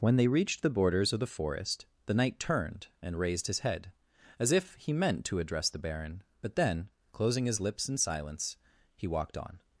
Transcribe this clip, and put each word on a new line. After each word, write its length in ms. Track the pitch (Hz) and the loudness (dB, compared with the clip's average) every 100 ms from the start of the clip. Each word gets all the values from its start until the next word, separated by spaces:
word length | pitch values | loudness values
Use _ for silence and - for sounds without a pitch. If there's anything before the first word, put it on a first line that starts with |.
"When 140 | 110 | 6
they 120 | 127 123 | 6 6
reached 360 | 147 196 - | 4 2 0
the 120 | 160 | 0
borders 380 | 110 92 90 101 | 4 4 4 2
of 60 | 110 | 0
the 140 | 123 | -4
forest, 520 | - 78 71 98 - - _ - | -4 -4 -4 -4 -6 -10 _ -2
the 80 | |
Knight 240 | 104 127 - | 2 2 -2
turned, 480 | - 139 80 85 - _ | -2 -2 -2 -8 -16 _
and 160 | 87 85 | -6 -2
raised 260 | 87 87 | 0 0
his 140 | - 98 | -4 -2
head, 320 | 123 87 92 _ _ _ - - | -2 -4 -8 _ _ _ -20 -2
as 120 | 120 | 2
if 220 | 180 185 | 2 0
he 200 | - - | -10 -4
meant 320 | 151 185 87 | 0 0 0
to 120 | - 92 | -2 -2
address 320 | 80 80 - | -2 -2 -2
the 80 | 78 | -4
Baron, 460 | 80 78 78 87 - _ | -6 -6 -8 -10 -16 _
but 140 | 107 | -4
then, 340 | - 143 82 92 _ _ | 0 0 0 -6 _ _
closing 340 | - 110 123 | -2 0 2
his 160 | 120 101 | 0 0
lips 260 | 98 - - | -2 -2 -6
in 100 | 135 | -2
silence, 600 | - 78 73 78 - - _ _ _ | -2 -2 -6 -8 -8 -8 _ _ _
he 100 | _ | _
walked 320 | 92 80 76 76 | -2 -2 -4 -8
on. 240 | - 87 _ _ | -10 -14 _ _